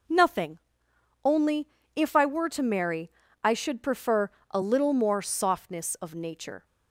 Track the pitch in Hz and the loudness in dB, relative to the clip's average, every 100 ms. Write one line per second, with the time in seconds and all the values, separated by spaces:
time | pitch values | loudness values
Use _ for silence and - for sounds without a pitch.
0 | _ 339 339 - 156 156 _ _ _ _ | _ 4 4 2 -6 -10 _ _ _ _
1 | _ _ - 311 302 302 294 _ _ - | _ _ 0 2 2 0 -4 _ _ -2
2 | 302 302 285 302 330 - 254 196 175 165 | 2 4 4 0 -4 -2 0 0 0 -4
3 | 170 _ _ _ 220 226 - 247 277 247 | -8 _ _ _ 0 0 -2 -4 -4 -4
4 | - 214 202 _ _ 196 196 262 285 269 | 0 0 0 _ _ -4 0 2 2 2
5 | 214 202 - - 196 180 - 175 - - | 2 0 -2 -2 -2 -2 -6 -10 -8 -8
6 | 170 165 165 160 - 98 _ _ _ | -10 -8 -10 -10 -14 -14 _ _ _